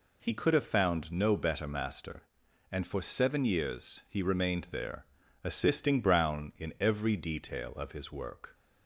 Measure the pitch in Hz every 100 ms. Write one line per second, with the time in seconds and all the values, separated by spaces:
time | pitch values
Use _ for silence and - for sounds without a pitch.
0 | _ _ - 220 160 156 - 107 92 85
1 | 76 85 107 98 82 76 76 71 67 -
2 | - - _ _ _ _ _ 95 90 98
3 | - - 127 143 127 87 71 62 - -
4 | - 101 92 92 90 87 - 64 58 -
5 | - _ _ _ 90 - 92 92 143 139
6 | 101 87 80 76 73 - 80 - 107 104
7 | 110 101 82 78 - 65 60 64 71 73
8 | 71 71 60 - - _ _ _